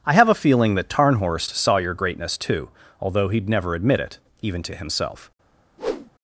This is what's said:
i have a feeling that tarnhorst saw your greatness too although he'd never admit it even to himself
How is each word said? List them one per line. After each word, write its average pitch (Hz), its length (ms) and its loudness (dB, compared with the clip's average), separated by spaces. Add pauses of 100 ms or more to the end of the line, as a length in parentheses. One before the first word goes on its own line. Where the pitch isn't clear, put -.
i 147 100 0
have 226 160 8
a 208 60 4
feeling 120 400 4
that 90 140 -2
tarnhorst 101 600 0
saw 101 300 0
your 90 140 -2
greatness 87 440 -6
too 82 320 -4 (320)
although 95 260 0
he'd 101 220 -2
never 90 260 0
admit 107 240 2
it - 200 -8 (220)
even 87 220 -6
to - 140 -12
himself 76 560 -8 (920)